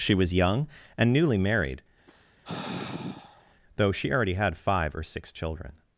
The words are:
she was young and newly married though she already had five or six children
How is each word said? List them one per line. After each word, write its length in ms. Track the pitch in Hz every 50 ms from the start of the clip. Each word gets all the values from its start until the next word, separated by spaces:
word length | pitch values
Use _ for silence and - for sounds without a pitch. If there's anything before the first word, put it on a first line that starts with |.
she 140 | - - 107
was 180 | 92 95 85
young 340 | 87 90 90 90 101 127 151 - - - - - -
and 160 | - - 117
newly 240 | 123 143 175 156 117
married 460 | 95 92 98 113 110 80 67 65 65 _ _ _ _ _ - - _ _ _ _ _ _ - - - - - - - - - - - - - - - - - - - _ _ _ _ _ _ -
though 160 | - 107 98
she 220 | 98 - - 139 139
already 220 | 135 113 95 92
had 220 | 98 104 98 90
five 380 | - - - 98 90 80 73 -
or 80 | 82 80
six 300 | - - - - - -
children 480 | - 82 80 80 78 - 67 71 - _ _ _